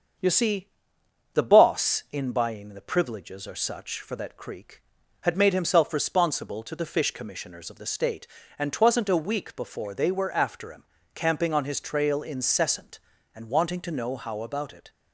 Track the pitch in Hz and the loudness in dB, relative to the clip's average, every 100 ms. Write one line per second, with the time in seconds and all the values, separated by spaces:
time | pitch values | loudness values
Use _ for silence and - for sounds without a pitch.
0 | _ _ 185 - 226 202 - _ _ _ | _ _ 0 2 0 0 -6 _ _ _
1 | _ _ _ - 117 208 135 85 - - | _ _ _ -2 8 10 10 4 -4 -4
2 | - 143 131 120 117 107 104 98 - 175 | -6 -6 -2 0 -2 -4 -12 -14 -2 0
3 | 127 107 87 95 101 90 - 92 - - | 0 -4 -10 -12 -10 -6 -6 -6 -8 -12
4 | - 113 101 - - 92 - - _ _ | -8 -8 -8 -10 -12 -12 -14 -20 _ _
5 | _ _ 175 165 202 185 170 175 151 151 | _ _ -2 4 4 4 4 4 4 -2
6 | - 185 170 - 98 104 113 156 160 165 | 0 2 2 0 -8 -8 -8 -8 -2 0
7 | 143 - 110 95 95 85 - 101 104 - | -2 -4 -10 -10 -12 -14 -16 -12 -10 -2
8 | 147 87 - - - - 147 - 233 233 | -2 -4 -14 -20 -20 -6 -6 4 4 4
9 | 208 175 156 220 - - 120 - 104 101 | 2 0 2 -4 -4 -10 -8 -6 -6 0
10 | 160 190 190 165 135 - 98 78 _ _ | 0 0 -2 0 0 -2 -14 -14 _ _
11 | _ - 165 160 170 151 135 139 - 147 | _ -2 0 0 0 0 -2 -6 -4 0
12 | 147 147 147 131 123 - 156 - - - | 2 0 -2 -4 -2 0 0 -2 -8 -20
13 | _ _ _ 113 110 139 170 180 175 147 | _ _ _ -16 -2 0 0 -4 -4 -4
14 | 117 127 117 107 113 139 147 87 - _ | -4 -6 -6 -6 -6 -6 -8 -12 -20 _
15 | _ | _